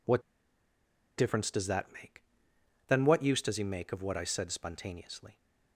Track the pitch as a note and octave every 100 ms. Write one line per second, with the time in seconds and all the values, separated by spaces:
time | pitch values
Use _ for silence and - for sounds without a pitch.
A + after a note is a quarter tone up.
0 | - B2 - _ _ _ _ _ _ _
1 | _ - B2 A2 - A2 F#2+ F#2+ - -
2 | - - _ _ _ _ _ _ _ C3
3 | C#3 D#3+ C#3 C3 - G#2 G2+ F#2 F2 F#2+
4 | F#2+ F2 F2 - F2 - F2 E2 G2 F2
5 | - - G#2 - _ _ _